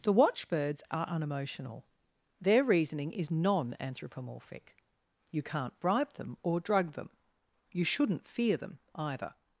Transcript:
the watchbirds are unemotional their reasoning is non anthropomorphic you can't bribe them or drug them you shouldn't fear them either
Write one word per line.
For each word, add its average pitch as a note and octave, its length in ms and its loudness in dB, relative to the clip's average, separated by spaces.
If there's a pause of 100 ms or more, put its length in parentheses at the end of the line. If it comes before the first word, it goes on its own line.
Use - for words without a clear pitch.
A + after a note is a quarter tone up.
the G#3 100 4
watchbirds F3 760 2
are D#3+ 180 -2
unemotional C#3 760 -6 (540)
their G#3+ 240 6
reasoning D#3+ 480 2
is D#3+ 180 -4
non D#3+ 500 2
anthropomorphic B2+ 960 -10 (560)
you D3+ 120 -2
can't C3+ 360 -6
bribe A3 340 0
them - 280 -10
or E3+ 180 0
drug F3 340 0
them - 180 -10 (600)
you F3+ 120 0
shouldn't G#3+ 420 2
fear A#3 320 0
them - 220 -10 (160)
either C#3+ 400 -4 (240)